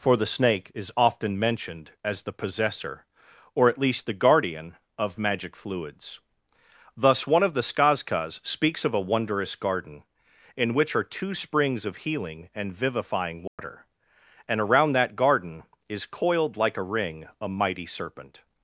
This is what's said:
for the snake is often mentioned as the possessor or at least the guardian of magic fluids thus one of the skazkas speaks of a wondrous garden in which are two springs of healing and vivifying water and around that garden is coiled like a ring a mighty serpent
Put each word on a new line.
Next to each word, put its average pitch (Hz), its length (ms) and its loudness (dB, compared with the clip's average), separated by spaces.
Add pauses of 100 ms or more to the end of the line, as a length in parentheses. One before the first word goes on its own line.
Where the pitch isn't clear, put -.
for 127 160 6
the 107 80 0
snake 113 480 2
is 101 240 -10
often 113 400 2
mentioned 98 540 -4 (120)
as 104 200 -4
the 98 100 -8
possessor 95 720 -4 (500)
or 123 140 6
at 120 100 4
least 135 280 0
the 113 80 -4
guardian 92 640 2 (220)
of 104 200 -4
magic 101 400 -2
fluids 85 640 -10 (760)
thus 131 320 4
one 165 160 6
of 180 100 0
the 135 60 0
skazkas 117 800 0
speaks - 440 -2
of 120 80 2
a 104 60 2
wondrous 98 560 0
garden 85 480 -4 (520)
in 117 180 0
which 147 220 0
are 107 80 2
two 190 300 -8
springs 139 500 0
of 98 140 -6
healing 87 560 -8
and 101 180 -6
vivifying 92 720 -4
water - 400 -14 (640)
and 110 140 0
around 135 320 4
that 123 240 0
garden 95 460 2 (260)
is 104 160 -6
coiled 160 500 -2
like 110 220 0
a 92 100 -4
ring 85 380 -4 (160)
a 101 80 -6
mighty 95 360 -2
serpent 71 540 -12 (240)